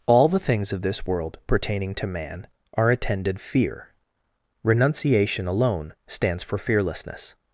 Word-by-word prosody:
All 120 +5 +8
the 190 +4 +2
things 105 - 0
of 95 - -4
this 95 +2 -3
world 85 -3 -4
pertaining 100 -2 -1
to - - -3
man 85 -7 -8 0.3
are 115 +1 +4
attended 100 -5 -1
fear; - - -1 0.8
renunciation 115 - +3
alone 95 -5 0
stands 90 0 0
for 100 - -4
fearlessness. 100 - -2
100 Hz, 135 wpm, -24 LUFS, 95-120 Hz, 0.8 s, All